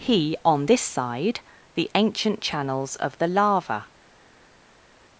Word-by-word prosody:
He 165 - +2
on 150 -4 +4
this 235 - +5
side 130 - -2 0.3
the 165 - -1
ancient 210 +1 +2
channels 135 -3 -3
of 130 - -5
the 165 - +2
lava. 185 - +1
165 Hz, 115 wpm, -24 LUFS, 135-205 Hz, 0.3 s, this